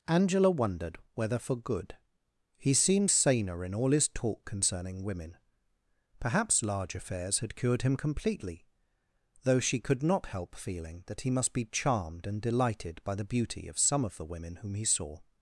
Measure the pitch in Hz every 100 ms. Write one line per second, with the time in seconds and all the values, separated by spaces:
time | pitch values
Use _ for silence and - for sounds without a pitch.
0 | - 170 196 190 190 170 110 87 85 -
1 | - - 110 120 - 123 117 98 95 -
2 | _ _ _ _ _ _ 139 131 - 196
3 | 202 - 160 123 95 87 90 101 131 147
4 | - - 117 - - 101 - 92 92 92
5 | 98 90 82 90 _ _ _ _ _ _
6 | _ - 120 160 226 - 104 101 92 95
7 | - 92 92 - 113 - 123 123 131 135
8 | 151 143 220 214 92 80 _ _ _ _
9 | _ _ _ - 131 131 - 127 - 127
10 | 156 190 - 95 87 - - 87 80 87
11 | - - 131 127 127 127 113 - 147 113
12 | 80 85 98 107 117 117 123 107 85 78
13 | - 98 101 123 110 - 85 - - 143
14 | 110 - 80 85 85 87 101 101 110 -
15 | 76 76 - _